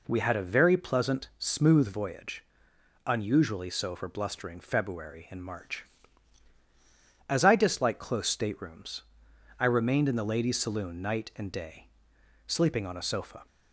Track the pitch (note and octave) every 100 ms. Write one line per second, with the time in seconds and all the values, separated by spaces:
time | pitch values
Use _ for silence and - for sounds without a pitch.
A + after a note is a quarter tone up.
0 | - A#2 A2+ A2 F2+ A2+ F3 F3+ - B2+
1 | A#2+ C3+ - _ - - D3+ D#3 A2+ G2
2 | G2 E2 - - _ _ _ _ _ _
3 | - A#2+ G2+ C#3+ B2 G2 F2+ - F#2+ F2+
4 | F2 G2+ G2+ - F2+ E2+ - A#2+ G2 E2+
5 | D#2 D#2+ - F#2+ F2+ F2 - - - _
6 | _ _ _ _ - _ _ _ _ _
7 | _ _ - C3+ F3+ G#3+ G3+ - B2 G#2
8 | - A2+ - - G#2+ - F2 D#2+ G2+ -
9 | - _ - - - - B2 A#2+ A#2 C#3+
10 | C#3+ A#2 G#2 A2+ A#2+ A2+ - G#2+ F#2 F2
11 | G2 A2+ - - G2+ F#2+ D#2+ - - _
12 | _ _ _ _ - - E3 A#2 F#2+ F2+
13 | - G#2 - - - _ _